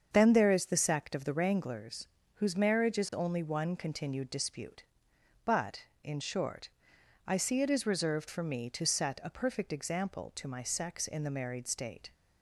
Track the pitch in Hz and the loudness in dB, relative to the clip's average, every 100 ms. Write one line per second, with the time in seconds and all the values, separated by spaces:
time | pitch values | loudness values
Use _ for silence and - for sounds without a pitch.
0 | _ 208 220 226 208 185 - 175 - 151 | _ 8 10 10 8 6 2 2 2 0
1 | - 147 139 143 180 196 127 117 110 - | -2 -6 -2 0 2 0 -2 -8 -8 -12
2 | - _ _ _ 208 175 208 220 233 214 | -14 _ _ _ -2 2 2 4 2 0
3 | 196 - 175 175 156 151 160 180 165 147 | -2 -2 -2 -2 -2 -2 -2 -2 -4 -4
4 | 143 135 135 139 - - 104 - - _ | -4 -4 -4 -4 -6 -6 -10 -12 -20 _
5 | _ _ _ _ - 214 101 - - _ | _ _ _ _ 0 0 0 -10 -20 _
6 | - 147 - 196 151 - - _ _ - | -8 -6 -4 -2 -2 -6 -18 _ _ -20
7 | _ _ - 190 - 254 277 277 220 180 | _ _ -4 -2 0 0 2 2 2 0
8 | 165 156 - - 165 123 120 - 160 - | 0 0 -4 -6 -4 -4 -6 -4 -2 0
9 | 147 131 160 - 254 233 - 143 - 175 | -2 -4 -12 -4 -4 -2 -6 -6 -4 -4
10 | 190 - - - 139 127 123 - 170 - | -4 -6 -10 -10 -8 -8 -6 -4 -6 -6
11 | - 156 147 139 123 123 123 - 120 85 | -6 -4 -4 -4 -4 -6 -6 -6 -6 -10
12 | - _ _ _ | -18 _ _ _